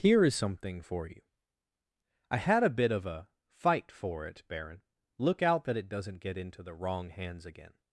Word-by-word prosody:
Here 210 Hz, +1 st, +9 dB
is 150 Hz, -6 st, +7 dB
something 95 Hz, -4 st, -3 dB
for 85 Hz, -1 st, -6 dB
you. 90 Hz, -, -18 dB, 1.1 s
I -, -, +3 dB
had 220 Hz, +7 st, +5 dB
a 220 Hz, -, +8 dB
bit 120 Hz, -7 st, +3 dB
of 100 Hz, -3 st, -1 dB
a 85 Hz, +1 st, -8 dB, 0.2 s
fight -, -, +2 dB
for -, -, -6 dB
it, -, -, -12 dB
baron 80 Hz, +3 st, -9 dB, 0.3 s
look 180 Hz, +1 st, +2 dB
out 170 Hz, -2 st, +5 dB
that 125 Hz, -, 0 dB
it 105 Hz, -3 st, -4 dB
doesn't 100 Hz, -3 st, -7 dB
get 95 Hz, -1 st, -5 dB
into 90 Hz, 0 st, -9 dB
the 90 Hz, -1 st, -12 dB
wrong 90 Hz, +1 st, -4 dB
hands 85 Hz, -2 st, -10 dB
again." 85 Hz, -3 st, -18 dB
95 Hz, 195 wpm, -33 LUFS, 90-125 Hz, 1.1 s, Here